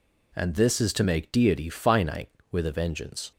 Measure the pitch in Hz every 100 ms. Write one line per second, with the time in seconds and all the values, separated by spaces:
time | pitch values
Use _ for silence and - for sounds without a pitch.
0 | _ _ _ - 90 80 120 - 107 -
1 | 92 82 - 120 117 82 82 - 120 113
2 | 80 - - _ _ 90 80 76 85 78
3 | - - -